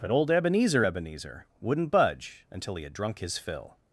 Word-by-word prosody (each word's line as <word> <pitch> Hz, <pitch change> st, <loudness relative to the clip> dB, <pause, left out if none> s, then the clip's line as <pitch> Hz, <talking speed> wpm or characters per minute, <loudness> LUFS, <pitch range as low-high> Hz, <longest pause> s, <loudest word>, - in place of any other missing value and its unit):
But -, -, -7 dB
old 150 Hz, +6 st, +3 dB
Ebenezer 175 Hz, -, +4 dB
Ebenezer 80 Hz, -6 st, -4 dB
wouldn't 150 Hz, +7 st, -2 dB
budge 65 Hz, -7 st, +1 dB
until 100 Hz, -, -9 dB
he 80 Hz, -3 st, -10 dB
had 70 Hz, -, -15 dB
drunk 105 Hz, +2 st, -6 dB
his 90 Hz, -2 st, -4 dB
fill. -, -, -11 dB
110 Hz, 185 wpm, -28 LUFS, -, -, Ebenezer